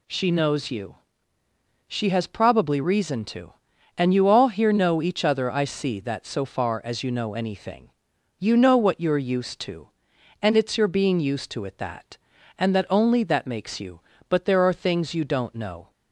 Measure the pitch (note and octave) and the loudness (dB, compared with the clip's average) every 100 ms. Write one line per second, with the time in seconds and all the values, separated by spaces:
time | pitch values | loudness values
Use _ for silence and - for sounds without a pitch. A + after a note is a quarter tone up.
0 | _ - F#3+ E3+ D#3 D3 - A2+ G2 - | _ -4 0 2 2 0 -4 -8 -10 -16
1 | _ _ _ _ _ _ _ _ _ - | _ _ _ _ _ _ _ _ _ -4
2 | G#3 F3+ F3 - A3+ A3+ D3 C#3+ D3+ G#3 | 0 0 -2 2 2 4 0 -2 0 0
3 | F3 B2+ G#2+ F2+ E2 _ _ _ _ - | -2 -6 -6 -12 -14 _ _ _ _ 0
4 | F3 G3 G3 A3 C4 F#3+ A3 G#3 F3+ E3 | 2 4 6 6 4 2 0 2 2 2
5 | E3+ - D#3+ C3 B2 B2 C#3+ - C#3 G2+ | -2 0 0 0 -2 -2 -4 -4 -4 -4
6 | G#2+ A2 - D3+ C3+ - A#2+ A2+ A#2 A#2+ | -6 -8 -6 -6 -4 -2 -2 -2 -6 -6
7 | C3 B2 A2+ G#2+ A2+ G2+ - C#2+ - _ | -4 -4 -4 -6 -8 -8 -12 -16 -20 _
8 | _ _ _ _ G3 A#3 C4 B3+ G3+ - | _ _ _ _ 2 4 6 4 2 0
9 | E3 D3 B2+ B2+ A#2+ - - D#2+ C#2+ _ | -2 0 0 -4 -4 -12 -12 -12 -16 _
10 | _ _ _ _ G#3 A3 G#3+ - G#3 F#3+ | _ _ _ _ 2 2 0 -2 0 2
11 | G3 F3+ C#3 C#3 - A#2+ G2 _ F2+ - | 2 2 0 -2 -6 -10 -10 _ -12 -12
12 | _ - _ _ - - F#3+ F#3+ F#3 G3 | _ -20 _ _ -20 -2 0 0 2 2
13 | A#3 A#3+ F3+ D3 C3 A2+ - - F#2+ E2+ | 4 2 0 -2 -2 -8 -8 -12 -12 -14
14 | _ _ _ F3+ - F#3+ F3+ F3+ F#3 F3 | _ _ _ -2 2 2 2 0 -2 0
15 | D#3+ E3 C#3+ C3+ A#2+ A2+ G#2 E2+ E2+ _ | -2 -4 -2 -2 -2 -8 -10 -10 -18 _
16 | _ | _